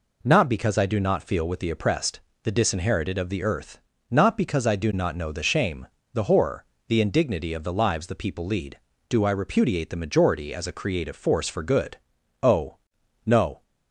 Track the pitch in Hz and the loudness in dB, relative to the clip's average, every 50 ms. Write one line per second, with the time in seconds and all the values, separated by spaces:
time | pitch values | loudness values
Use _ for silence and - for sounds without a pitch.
0 | _ _ _ _ - 120 151 202 190 131 117 98 - 110 98 110 101 92 107 104 | _ _ _ _ 2 4 6 6 6 4 0 0 0 0 2 2 2 2 2 2
1 | 95 95 95 82 - - 107 87 80 85 90 - 95 85 78 - - 117 90 - | 2 2 0 -2 -2 -2 -2 0 0 -2 -4 -4 -4 -4 -4 -2 0 -2 0 0
2 | - - - - _ _ _ _ _ 117 98 117 113 - - 92 85 113 113 85 | -4 -6 -8 -8 _ _ _ _ _ -2 0 2 0 0 0 -2 0 0 0 0
3 | 78 92 92 95 90 87 98 92 85 107 92 71 - - - - _ _ _ _ | 0 -2 -2 -4 -4 -4 -4 -4 -2 -2 -4 -4 -6 -14 -20 -20 _ _ _ _
4 | _ _ 120 135 180 226 - - 175 - - 139 113 117 107 95 101 110 101 92 | _ _ 2 4 4 4 2 0 -4 -2 -2 0 2 0 0 2 0 0 0 0
5 | 90 87 73 87 85 78 76 90 92 - - 156 127 90 73 65 - - _ _ | -2 -4 -4 -4 -6 -6 -6 -4 -4 -2 0 0 -2 -2 -4 -8 -14 -18 _ _
6 | _ _ - 117 101 101 185 175 98 71 57 - _ _ _ _ _ _ 117 113 | _ _ -4 -4 2 4 4 4 4 0 -4 -10 _ _ _ _ _ _ 2 2
7 | 104 101 95 156 170 131 101 82 87 82 80 80 78 87 87 101 113 101 85 80 | 2 2 2 0 0 0 -4 -4 -4 -4 -6 -4 -4 -4 0 0 0 0 0 -2
8 | 80 - 92 - - 98 - - 85 92 110 95 71 69 - - _ _ _ _ | -6 -8 -10 -6 -6 -6 -4 -4 -4 -2 -2 -4 -4 -8 -16 -20 _ _ _ _
9 | _ _ - 113 104 101 101 95 95 - - 233 233 139 92 85 80 - - 85 | _ _ 0 2 2 2 0 -2 -4 -2 0 2 2 2 0 -2 -4 -4 -6 -6
10 | 82 76 - 156 175 127 82 76 76 73 65 87 85 90 - - - 104 92 87 | -6 0 2 4 4 4 2 -2 -6 -10 -8 -8 -8 -8 -10 -6 -6 -4 -2 -2
11 | 80 73 73 - - 175 123 82 73 - - 87 80 80 135 135 - - - _ | -4 -6 -10 -4 0 0 0 0 0 -4 -6 -8 -2 0 0 0 0 -2 -12 _
12 | _ _ _ _ _ _ _ _ - 131 104 85 73 65 - _ _ _ _ _ | _ _ _ _ _ _ _ _ 2 4 4 4 0 -6 -12 _ _ _ _ _
13 | _ _ _ _ _ 110 117 113 95 73 65 - _ _ _ _ _ _ | _ _ _ _ _ 2 4 4 4 0 -4 -12 _ _ _ _ _ _